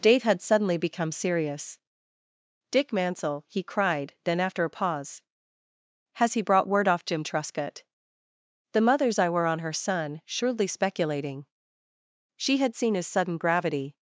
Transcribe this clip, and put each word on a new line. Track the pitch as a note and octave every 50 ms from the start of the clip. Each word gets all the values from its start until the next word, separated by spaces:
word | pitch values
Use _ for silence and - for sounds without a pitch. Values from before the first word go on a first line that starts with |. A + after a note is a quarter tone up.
Dave | - G#3+ A#3+ C4 -
had | A#3 G3 F3+
suddenly | - - G#3+ G#3+ G#3 F#3+ F3
become | E3 E3+ E3 - - E3+ D#3+
serious. | D#3 - - F3+ F3 E3+ D#3 D3 C#3+ C#3+ - - - _ _ _ _ _ _ _ _ _ _ _ _ _ _ _ _ _ _ _
"Dick | - C4 C#4+ -
Mansell!" | A3+ F#3+ F3+ F3+ F3+ - - D3+ D3 C#3+ _
he | _ - G3
cried. | F3+ - - G#3 G3 F#3 D#3+ D3 C#3 - _ _ _
Then, | F3 E3+ F3
after | F#3 F#3 - - E3+
a | D#3
pause, | - - G3+ F3+ D#3+ C#3+ C#3 - - - _ _ _ _ _ _ _ _ _ _ _ _ _ _ _ _ _ _ _
"Has | - A#3+ A#3 -
he | A#3
brought | F#3 - G3 F#3+ -
word | F#3 G3 G3+ G3+
off | F#3+ F3 F3 -
Jim | - F3 D#3 D#3
Truscott?" | - - D#3 D3+ - - D#3+ C#3+ - _ - _ _ _ _ _ _ _ _ _ _ _ _ _ _ _ _ _ _ -
The | A3
mother's | A3 A#3 C4 C#4+ D4 A#3+ G#3+ -
eye | F#3 E3+
were | E3+ F3 E3+
on | E3 D#3+ E3
her | E3 D#3+ D#3
son, | - - - F#3+ F3 D#3 D3 D3 D#3 _
shrewdly | - - - A#3+ B3+ B3 A3 G3+
speculating. | F3+ - - F#3+ G3 _ - F3 D3+ D3 C#3+ C#3+ C#3+ C3+ C3+ C#3+ _ _ _ _ _ _ _ _ _ _ _ _ _ _ _ _ _ _
She | _ - - C4+
had | C4+ C#4 B3 -
seen | - B3 A3+ G#3
his | F#3 E3+
sudden | - - F#3 F3+ F3+ E3+
gravity. | D#3+ - E3+ E3 F3 E3+ E3 D3+ C#3+ C3+ C#3+ - _ _ _